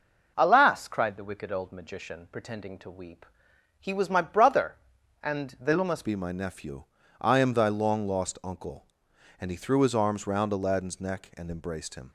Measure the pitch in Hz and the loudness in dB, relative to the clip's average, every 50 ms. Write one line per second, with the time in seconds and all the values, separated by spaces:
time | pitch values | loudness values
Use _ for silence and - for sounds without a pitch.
0 | _ _ _ _ _ _ _ - 160 175 220 269 285 - 104 - - - - - | _ _ _ _ _ _ _ 2 6 6 8 8 8 6 4 0 -10 -8 -2 -2
1 | 117 107 98 107 101 101 101 - - 98 101 95 95 92 98 92 82 - 98 90 | -2 -2 -2 -8 -10 -10 -10 -10 -8 -6 -6 -6 -6 -6 -12 -16 -12 -12 -12 -12
2 | - - 85 85 85 _ - 123 - - 117 107 95 98 95 92 - 101 87 92 | -10 -12 -14 -14 -14 _ -14 -14 -10 -10 -12 -12 -10 -14 -14 -14 -14 -16 -14 -14
3 | 92 85 85 _ - _ _ _ _ _ _ _ _ _ _ _ - 185 190 196 | -16 -16 -16 _ -20 _ _ _ _ _ _ _ _ _ _ _ -8 -6 -2 -2
4 | 196 165 190 180 170 - - 202 226 269 269 - 87 78 - _ _ _ _ _ | -2 2 2 0 0 2 4 6 6 6 6 2 0 0 -8 _ _ _ _ _
5 | _ _ _ _ - 151 147 143 143 127 - - 123 147 156 175 190 180 165 147 | _ _ _ _ -6 -4 -4 -4 -6 -8 -12 -6 0 2 2 2 2 0 -2 -4
6 | - 107 104 98 90 87 90 90 98 92 - - - 76 69 69 - _ _ _ | -4 -4 -4 -2 -4 -4 -4 -4 -6 -8 -8 -10 -12 -12 -12 -12 -14 _ _ _
7 | _ _ _ _ - 113 127 131 131 127 120 117 110 107 104 104 107 107 107 107 | _ _ _ _ 2 4 4 4 4 4 4 4 4 4 2 2 0 0 0 0
8 | 104 98 95 95 92 - - - - 92 92 - - 90 90 90 _ _ _ _ | 0 0 0 0 -2 -4 -8 -10 -10 -10 -10 -8 -10 -12 -12 -12 _ _ _ _
9 | _ _ _ _ _ - _ _ 98 90 90 85 - - 131 139 139 123 117 110 | _ _ _ _ _ -20 _ _ -6 -6 -6 -6 0 2 4 4 4 4 4 2
10 | 104 104 104 101 - 101 98 101 107 104 104 95 95 95 95 95 92 92 - - | 2 2 0 -2 -4 -2 0 0 0 0 0 0 0 0 0 0 -2 -6 -8 -8
11 | 95 95 95 92 - - - - 87 85 85 82 - 85 80 80 - - - 73 | -6 -6 -6 -8 -10 -18 -14 -12 -10 -8 -8 -8 -6 -8 -8 -8 -10 -12 -14 -14
12 | 64 64 | -14 -14